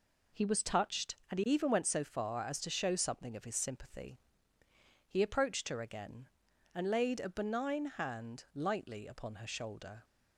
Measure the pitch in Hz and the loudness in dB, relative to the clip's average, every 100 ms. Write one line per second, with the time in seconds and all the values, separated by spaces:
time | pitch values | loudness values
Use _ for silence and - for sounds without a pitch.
0 | _ _ _ - 202 214 - 180 - - | _ _ _ 0 2 2 4 4 4 -2
1 | - - - 185 202 294 302 208 - 156 | -6 -10 -4 0 4 4 6 4 4 0
2 | 147 - 107 117 110 147 170 - 190 185 | 0 -2 0 0 -2 -4 -2 0 2 2
3 | - 117 123 107 120 - - 131 - - | 0 -2 -6 -8 -4 -2 -2 -4 -10 -10
4 | 64 131 _ _ _ _ _ _ - _ | -10 -14 _ _ _ _ _ _ -20 _
5 | _ 185 208 - 269 - - 127 113 107 | _ 2 4 4 2 0 -2 -4 -4 -6
6 | 101 117 131 _ _ _ _ - 185 226 | -8 -12 -16 _ _ _ _ -2 2 4
7 | 247 247 190 196 214 226 277 294 294 - | 2 0 -2 -2 0 0 0 0 -2 -2
8 | 151 117 113 120 - 139 170 208 - 107 | -4 -4 -8 -10 -10 -2 0 0 -4 -10
9 | 107 - 117 107 113 - 113 101 92 110 | -10 -8 -8 -8 -6 -4 -4 -6 -10 -12
10 | - _ _ | -18 _ _